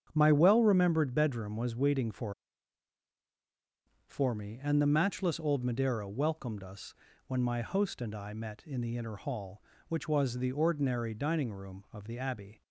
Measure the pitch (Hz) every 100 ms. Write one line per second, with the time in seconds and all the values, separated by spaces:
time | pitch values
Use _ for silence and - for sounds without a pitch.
0 | _ 156 151 147 175 226 226 185 180 160
1 | 139 127 151 120 104 107 120 117 143 135
2 | 117 - 110 101 _ _ _ _ _ _
3 | _ _ _ _ _ _ _ _ _ _
4 | _ - 131 107 101 120 143 147 143 151
5 | 190 - 185 156 156 143 123 120 135 117
6 | 101 107 151 156 123 104 95 101 - -
7 | - _ _ 127 123 120 113 190 202 -
8 | 113 104 101 107 110 107 160 131 117 120
9 | 113 104 147 117 98 104 _ - _ 165
10 | - 151 135 123 127 139 165 151 135 123
11 | 113 110 143 165 123 98 98 95 - 107
12 | 104 120 131 113 98 104 _